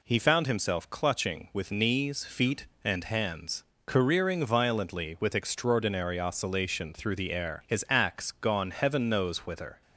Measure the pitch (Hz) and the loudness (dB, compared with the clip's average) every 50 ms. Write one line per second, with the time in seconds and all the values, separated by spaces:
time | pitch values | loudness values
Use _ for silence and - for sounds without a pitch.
0 | _ - 120 113 - 151 156 170 156 131 120 101 - - 90 82 - _ - - | _ 2 0 4 6 6 4 4 2 0 0 0 0 0 0 -2 -2 _ -6 0
1 | - 147 - - - 98 82 78 - - - 101 92 - 101 104 110 117 123 135 | 0 0 0 0 -2 -4 -4 -4 -10 -6 -4 -6 -4 -2 0 2 2 2 2 0
2 | 143 143 143 - - - - - 123 127 139 - - - _ _ - 107 98 90 | 0 -2 -6 -8 -10 -10 0 0 2 2 0 -4 -8 -18 _ _ -2 -2 -2 -2
3 | - - 113 110 107 92 82 78 80 85 - - _ _ _ _ _ - - 131 | -2 -2 -2 -2 -2 -2 -4 -8 -10 -10 -10 -10 _ _ _ _ _ 2 4 4
4 | 127 131 165 185 190 185 185 175 147 107 113 120 120 120 117 107 98 85 95 87 | 4 6 4 2 2 0 0 -2 0 2 4 4 4 4 2 0 -2 -2 -4 -4
5 | 82 78 82 - 107 104 - 104 - - - - - 120 120 117 110 107 98 92 | -4 -4 -4 -2 -2 0 0 0 -2 -2 -8 -2 2 2 2 4 2 0 0 0
6 | 90 87 90 87 87 90 - - - 95 92 95 95 90 - - 85 80 82 - | -2 -2 -2 -2 -2 -2 -2 -2 -4 -2 0 0 0 0 -2 -4 -6 -8 -8 -4
7 | - 110 98 92 95 85 82 90 87 82 78 - - - 117 101 - - 135 127 | -2 -2 -2 0 -2 -2 -2 -2 -2 -4 -6 -8 -4 -2 -2 -2 0 2 4 4
8 | 107 90 - - - - - _ - 113 107 101 95 92 - - 143 139 143 139 | 4 2 -2 -6 -10 -10 -10 _ 0 2 2 2 0 -2 -2 0 0 2 2 2
9 | 120 117 110 101 92 87 85 - - - 82 - 85 71 - - _ _ _ | 0 2 2 2 0 0 -2 -6 -8 -8 -8 -8 -10 -12 -12 -16 _ _ _